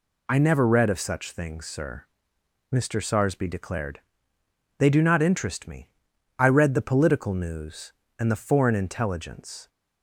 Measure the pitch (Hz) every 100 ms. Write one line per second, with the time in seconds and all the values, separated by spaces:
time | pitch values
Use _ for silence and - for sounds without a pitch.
0 | _ _ - 131 156 151 120 117 113 92
1 | - 82 - - 82 78 - - 71 62
2 | _ _ _ _ _ _ _ 127 - 110
3 | - 110 98 - 92 87 - 87 71 -
4 | _ _ _ _ _ _ _ _ 139 147
5 | 165 170 160 185 98 - - 67 67 _
6 | _ _ _ - 131 135 151 127 - 131
7 | 160 143 107 92 85 80 78 - - _
8 | _ - 117 110 - 143 127 107 95 -
9 | 110 87 76 55 - - - _ _ _